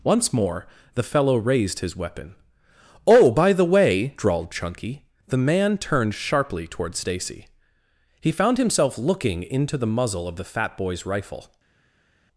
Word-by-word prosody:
Once 225 - +3
more 110 -6 -2 0.3
the - - -1
fellow 135 -4 +2
raised 115 -5 0
his - - -6
weapon. - - -10 0.7
"Oh, - - +9
by 185 +6 +4
the 190 -1 +3
way!" 170 - +3
drawled 85 0 -1
Chunky. 95 +11 -9 0.2
The 130 - -1
man 185 +10 +2
turned 115 - -1
sharply 120 - -2
toward - - -8
Stacy. 90 0 -6 0.7
He 160 - +1
found 210 +10 +2
himself 210 - +2
looking 120 - -2
into 140 +7 -3
the 115 -6 -2
muzzle 110 -8 -2
of 90 -1 -9
the - - -11
fat - - -4
boy's 90 -2 -5
rifle. 100 +1 -8
130 Hz, 150 wpm, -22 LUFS, 95-160 Hz, 0.7 s, Oh